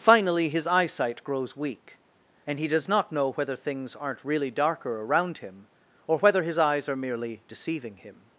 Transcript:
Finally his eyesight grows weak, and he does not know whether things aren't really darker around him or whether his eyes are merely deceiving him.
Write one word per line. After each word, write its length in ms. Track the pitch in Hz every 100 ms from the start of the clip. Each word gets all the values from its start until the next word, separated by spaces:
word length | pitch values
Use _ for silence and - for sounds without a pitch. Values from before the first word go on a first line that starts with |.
Finally 480 | 220 226 190 170 165
his 160 | 160
eyesight 580 | 156 180 175 - 123 117
grows 320 | - 135 127
weak, 440 | 139 147 107 - - _ _ _ _ -
and 100 | 143
he 100 | 156
does 200 | 156 147
not 240 | 208 -
know 220 | 151 135
whether 220 | 123 135
things 400 | 127 - 135 127
aren't 300 | - 143 127
really 240 | 135 151 139
darker 520 | 120 151 160 131 110
around 360 | 110 151 180 -
him 300 | 101 95 101 _ _ _ -
or 100 | 156
whether 240 | 208 190
his 160 | 165 160
eyes 320 | 151 147 139
are 60 |
merely 480 | 135 131 117 117 110 -
deceiving 500 | 113 - 160 120 101
him. 260 | 107 95 _